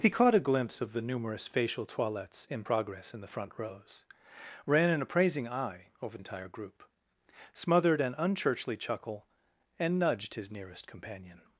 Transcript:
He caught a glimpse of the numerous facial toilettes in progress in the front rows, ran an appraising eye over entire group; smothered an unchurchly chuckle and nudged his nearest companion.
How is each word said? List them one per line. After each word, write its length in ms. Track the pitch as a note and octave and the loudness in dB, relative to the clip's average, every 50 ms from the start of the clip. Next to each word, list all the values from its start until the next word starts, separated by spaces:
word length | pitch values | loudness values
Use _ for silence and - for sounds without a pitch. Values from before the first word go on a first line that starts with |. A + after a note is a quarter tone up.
He 80 | - - | 4 4
caught 240 | - - B3 B3 A3+ | 6 6 6 8 8
a 60 | G3 | 6
glimpse 420 | C3 C#3 C3+ C3 B2 A2 - - | 4 4 2 2 2 -2 -2 -6
of 120 | B2 G#2+ G#2+ | -6 -4 -2
the 80 | A#2+ | -4
numerous 440 | A2+ A#2+ B2+ A#2+ A2+ A2+ A2 G#2 - | -2 -2 -4 -4 -4 -4 -4 -6 -8
facial 400 | - - C3 A#2+ A2+ - - A2 | -2 0 0 0 0 -2 -4 -6
toilettes 640 | - - - A#2+ A2 G#2+ G2+ G2 - - - - _ | -6 -2 -2 -2 -2 -2 -4 -8 -8 -10 -12 -8 _
in 140 | D3 A2+ | -8 -8
progress 520 | G#2 - A#2+ A2+ G#2 G2+ F#2+ F#2 - - | -2 0 0 0 0 -2 -8 -10 -12 -12
in 60 | - A2 | -12 -12
the 80 | G2+ | -14
front 240 | - - A#2 G2+ F#2+ - | -10 -8 -8 -8 -8 -8
rows, 480 | - A2 G#2+ G2 G2+ _ - - - _ _ - _ _ - - - - - - - - | -8 -8 -8 -10 -14 _ -18 -18 -18 _ _ -20 _ _ -20 -20 -18 -18 -18 -18 -12 0
ran 260 | - D3 D#3 E3+ F3 | 4 6 6 6 6
an 120 | E3+ D3 | 4 2
appraising 460 | C3+ - - F3 F#3 F3+ C#3+ D3 A#2+ A#2 | 0 2 4 4 4 4 4 0 -4 -4
eye 380 | B2 C3 C3+ G#2+ F2+ F2+ - _ _ _ | -4 -4 -4 -4 -6 -10 -18 _ _ _
over 160 | C3 A2 A2+ | -10 -8 -8
entire 320 | G#2 G2 - G#2+ F#2 F#2 F#2 | -10 -10 -8 -8 -8 -8 -10
group; 340 | - - G#2 F#2+ _ _ - _ _ _ _ _ _ _ _ _ _ - - - | -10 -10 -12 -12 _ _ -20 _ _ _ _ _ _ _ _ _ _ -20 -20 -16
smothered 480 | _ - - E3+ E3+ F3 E3 E3+ D#3+ D3 | _ -6 2 4 4 6 6 6 4 4
an 160 | D#3 B2+ B2+ - | 2 0 0 0
unchurchly 580 | E3 F#3 G3+ - - C#3 B2 - - - A2+ | 0 0 0 2 2 0 2 2 -2 -4 -4
chuckle 500 | G#2 - - A#2 - - A2+ G#2+ G#2+ _ _ _ _ _ _ _ _ _ _ _ - | -4 -2 -4 -4 -4 -4 -8 -8 -8 _ _ _ _ _ _ _ _ _ _ _ -2
and 180 | F3 E3 F3+ | -2 0 2
nudged 380 | F3+ F3+ D#3+ B2+ G2+ G2+ - - | 2 4 2 2 0 -4 -8 -8
his 160 | A#2 G2+ G2 | -8 -8 -8
nearest 380 | G#2+ G2+ F#2+ F#2 F2 - - - | -10 -10 -12 -12 -12 -14 -14 -14
companion. 520 | - F#2 E2+ G#2+ G#2 F#2+ F#2 F2+ F2 F2 _ _ _ | -16 -14 -12 -12 -12 -12 -14 -16 -18 -20 _ _ _